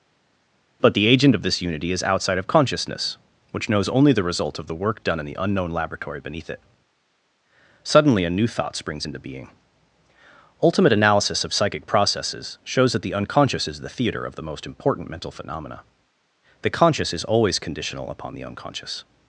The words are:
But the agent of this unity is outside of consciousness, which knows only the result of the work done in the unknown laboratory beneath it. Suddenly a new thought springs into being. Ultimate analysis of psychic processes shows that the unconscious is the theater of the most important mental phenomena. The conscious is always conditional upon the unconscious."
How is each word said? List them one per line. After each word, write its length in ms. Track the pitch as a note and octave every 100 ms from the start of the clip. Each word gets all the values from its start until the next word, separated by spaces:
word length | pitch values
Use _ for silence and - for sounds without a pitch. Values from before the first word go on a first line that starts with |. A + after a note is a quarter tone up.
| _ _ _ _ _ _ _ _
But 140 | A#2+
the 120 | G#2 G#2
agent 280 | C3 C#3+
of 80 | G#2
this 180 | F2+ -
unity 300 | F2 D#2 E2+
is 120 | F2+
outside 360 | F#2 F#2+ - F#2
of 80 | F#2+
consciousness, 720 | D#3+ C3 E2 - - - - _ _ _
which 180 | G2+ -
knows 180 | G#2 F#2+
only 260 | B2+ D3
the 100 | G#2+
result 340 | F2 E2+ D2+ -
of 100 | D#2
the 80 |
work 280 | E2 G2+ A2
done 160 | - E2
in 80 | D2
the 100 | C#2
unknown 320 | G2 G2 F2
laboratory 480 | E2 E2 D#2+ - D2
beneath 300 | D2 D#2+ -
it. 100 | - _ _ _ _ _ _ _ _ _ _ _ _
Suddenly 420 | - D3+ D3+ G#2
a 60 | E2+
new 160 | F2+ A#2
thought 280 | - D2+
springs 300 | - - D2+
into 160 | D2+ C#2+
being. 300 | C#2 C2 A#1+ _ _ _ _ _ _ _ - - _ _
Ultimate 320 | D#3+ - E3
analysis 500 | G#2 G#2 G#2 - E2
of 100 | E2
psychic 320 | - G#2 D#2 -
processes 720 | G#2+ G2+ - - A#1+ - -
shows 300 | - - B2+
that 80 | A2
the 120 | F#2+
unconscious 540 | F#2 G2+ - C#3 D#2+ -
is 140 | D2
the 80 | C2
theater 360 | - A2+ B1+ B1
of 100 | -
the 60 |
most 240 | D#2 D2+ -
important 440 | - C#3+ A2+ -
mental 220 | D#2+ D2+
phenomena. 500 | - - D#2+ C2+ A#1+ _ _ _ _ _ _ _ _
The 80 | A2
conscious 440 | - E3 C#3 F2
is 100 | E2
always 360 | - A2+ G#2 -
conditional 500 | - D2+ C#2+ C2+ B1+
upon 240 | C#2 C2
the 100 | B1+
unconscious." 600 | B1+ A#1+ - - - - - _